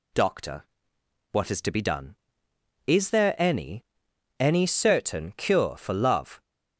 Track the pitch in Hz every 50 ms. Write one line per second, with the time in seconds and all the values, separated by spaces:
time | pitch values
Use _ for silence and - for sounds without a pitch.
0 | _ _ _ 127 104 90 - - - - 67 73 - _ _ _ _ _ _ _
1 | _ _ _ _ _ _ - 104 98 - 101 - - 101 82 107 101 98 80 71
2 | 67 67 - _ _ _ _ _ _ _ _ _ _ _ _ _ _ - 156 202
3 | 190 - - 220 208 202 - - 175 180 156 98 69 - 87 117 _ _ _ _
4 | _ _ _ _ _ _ _ _ 131 147 175 175 185 180 - - - 220 190 120
5 | - - - 82 78 90 - - - - 196 175 110 76 - - - - 95 98
6 | 117 127 113 78 67 - - - _ _ _ _ _ _ _